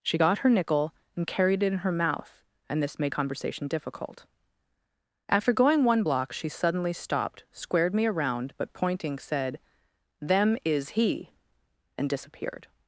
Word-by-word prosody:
She 165 - +1
got 165 +4 +4
her 265 - +4
nickel 160 -8 +3 0.2
and 170 -1 -3
carried 190 +1 +2
it 195 -1 +2
in 190 - 0
her 190 0 -1
mouth, 170 -3 -2 0.3
and 150 +1 0
this 145 +1 -3
made 145 -2 0
conversation 140 +1 -3
difficult. 155 0 -7 1.0
After 210 +5 +4
going 275 +5 +5
one 230 -2 +4
block 130 -7 0
she 155 - -4
suddenly 175 +2 0
stopped, - - -3
squared 175 +2 0
me 220 +1 +3
around 135 - -1
but - - -5
pointing 180 -6 -2
said, 135 -3 -3 0.6
"Them 200 +8 +3
is 145 -3 0
he!" 225 +1 0 0.7
and - - -1
disappeared. - - -6
170 Hz, 155 wpm, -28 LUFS, 145-200 Hz, 1.0 s, going